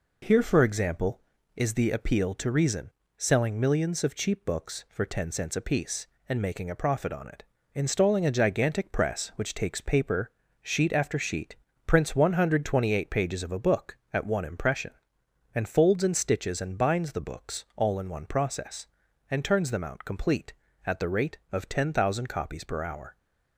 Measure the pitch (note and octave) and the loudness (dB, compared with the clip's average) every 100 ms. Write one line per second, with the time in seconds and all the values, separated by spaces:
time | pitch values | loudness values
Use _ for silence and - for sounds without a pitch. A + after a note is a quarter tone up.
0 | _ _ - A3+ A#3 E3+ A#2+ G#2 F#2 E2 | _ _ 4 4 6 6 6 2 -2 0
1 | F#2 - _ _ _ - A#2+ A2+ A#2 A2+ | -2 -2 _ _ _ -4 -2 2 2 0
2 | - A2+ F#2 G2 B2+ C3+ D#3+ F#2+ - _ | 0 2 0 -2 0 2 2 0 -8 _
3 | _ _ - C3 A2+ G#2+ C3+ D3 E3 E3+ | _ _ 2 4 4 0 2 2 0 0
4 | D3 - - G3 - E2 - - - - | -2 -2 -2 -2 -2 -4 -6 -14 -12 -6
5 | G2+ - E2 - E2 F#2+ - C3 - - | -4 -2 -4 -4 -4 -4 -2 -2 -2 -8
6 | - _ - B2 G2 - F2+ F2 D3 C3+ | -10 _ -6 -2 -2 -4 -8 -2 -2 -2
7 | E2+ D2 C2+ - - _ _ - C#3 - | -4 -8 -12 -18 -20 _ _ -6 -2 4
8 | G3 G#3 E3 B2 A2 F#2+ C#3 F3 - - | 4 4 2 4 2 4 0 0 -4 0
9 | D2 - - - G#2+ - F#2+ - - C#3+ | 0 -2 -10 -6 -6 -2 -4 -4 0 0
10 | - F2+ - _ _ _ - - D#3+ D3 | 2 -2 -2 _ _ _ -6 0 2 0
11 | C#3+ C#3+ - E2 - - _ _ - E3 | -2 -4 -4 -6 -8 -16 _ _ 4 4
12 | D3+ C3 D#3+ F3+ F3 D#3 D3 B2+ A#2 G#2 | 4 2 4 4 2 2 2 0 2 0
13 | - A2 F2+ F#2 F2+ F#2 F3 F3 - - | 0 -2 0 -2 -4 0 2 2 -2 -20
14 | _ - G#2 G#2+ D#2 E2+ C3 C3+ - _ | _ -4 -2 -4 -4 -2 -2 -2 -6 _
15 | _ _ _ _ _ A#2+ A2 - E3+ F#3+ | _ _ _ _ _ -4 0 4 6 4
16 | F#3 F3 - A2 F#2+ F2+ F#2 F#2 B2+ E3+ | 2 0 0 0 0 -4 -6 0 2 2
17 | D#3+ - C#2 - - - - - A2 G2 | -2 -6 -8 -12 -12 -14 -14 -2 0 0
18 | F#2 D#2+ G2+ C#3 C#3 - - - - _ | -4 -8 -4 -2 -2 -4 -10 -14 -16 _
19 | _ _ _ C3+ - G3+ D3+ A2 D#2+ C2+ | _ _ _ -4 2 0 2 -2 -4 -10
20 | - G2 - C#3 - - _ _ - F#2 | -8 -2 0 0 -2 -20 _ _ -6 -2
21 | F2 F#2+ D3 - _ F#2+ - - C#3+ D3 | 0 0 -2 -6 _ -6 -2 -2 0 2
22 | G2 G#2 B2 - - D#2+ - D#2+ E2 D2+ | 0 0 -4 -6 -6 -10 -8 -6 -6 -8
23 | C2 _ _ _ _ | -14 _ _ _ _